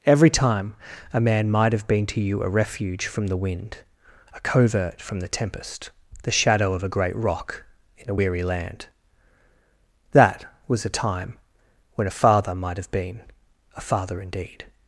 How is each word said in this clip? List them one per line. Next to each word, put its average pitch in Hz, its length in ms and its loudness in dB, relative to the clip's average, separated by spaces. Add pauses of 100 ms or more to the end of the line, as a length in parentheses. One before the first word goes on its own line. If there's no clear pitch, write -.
Every 147 260 8
time 107 420 0 (400)
a 120 80 2
man 107 300 2
might 110 220 4
have 107 140 -2
been 104 200 2
to - 140 -4
you 98 200 0
a 92 80 -2
refuge 98 560 -2
from 107 220 -4
the 92 100 -2
wind, 92 400 -6 (560)
a - 60 -16
covert 110 600 0
from - 200 -8
the 90 80 -6
tempest, - 640 -10 (320)
the - 80 -4
shadow 104 420 2
of 90 100 -4
a 98 60 -4
great 92 260 -2
rock 104 500 -6 (340)
in - 100 -12
a 101 60 -4
weary 92 320 0
land, 90 420 -6 (1300)
that 120 320 6 (240)
was 120 160 -2
a 104 60 -4
time 92 460 -6 (600)
when 104 100 -2
a 92 40 -4
father 104 440 4
might 90 220 -6
have 95 160 -12
been 95 300 -6 (520)
a - 60 -14
father 92 400 -4
indeed. 92 480 -12 (180)